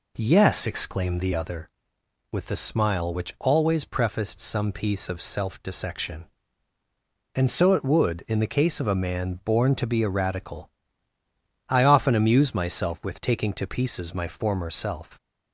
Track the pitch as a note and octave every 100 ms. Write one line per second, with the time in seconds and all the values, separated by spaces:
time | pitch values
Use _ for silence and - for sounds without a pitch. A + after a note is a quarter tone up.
0 | _ - A2 F3+ F#3+ - A2+ - - F#2+
1 | F2+ F2 F#2 F2 E2 E2+ E2 _ _ _
2 | _ _ _ G2+ - G2 - A2 G#2+ F#2+
3 | E2+ E2+ F2 - C3+ D#3 D#3+ E3 - -
4 | A#2 - G#2 - - A2 G#2 - G#2+ G2+
5 | - F2 - - F#2+ - - - F2+ -
6 | - D#2+ D#2 _ _ _ _ _ _ _
7 | _ _ _ - C3 - F#3 F#3 C3+ D#3+
8 | G2+ E2+ - G#2+ A2 - E3 - A#2 G2
9 | F2+ F2+ F#2 F2+ - A2 B2+ C3 A2+ A#2
10 | G#2+ G2 F#2 F#2+ - E2 - _ _ _
11 | _ _ _ _ _ _ - B2+ C3+ C#3+
12 | - A2+ A2 B2 D3 G2 F2 - F2 E2+
13 | G2 - - A#2+ G#2+ - G2 - B2+ -
14 | E2+ F2+ E2+ - G#2+ G2 E2+ - G#2+ D#2+
15 | - - _ _ _